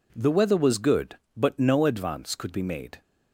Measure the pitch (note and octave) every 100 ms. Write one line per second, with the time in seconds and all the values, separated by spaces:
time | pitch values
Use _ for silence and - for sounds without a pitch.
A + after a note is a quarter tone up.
0 | _ - C3 E3 G#3+ F#3+ C#3+ A2 C3 G2
1 | C2+ - _ - B2 - B2+ C3+ D#3 A2
2 | F2+ C#2+ - - G2 F#2+ F#2 D2+ B1 -
3 | _ _ _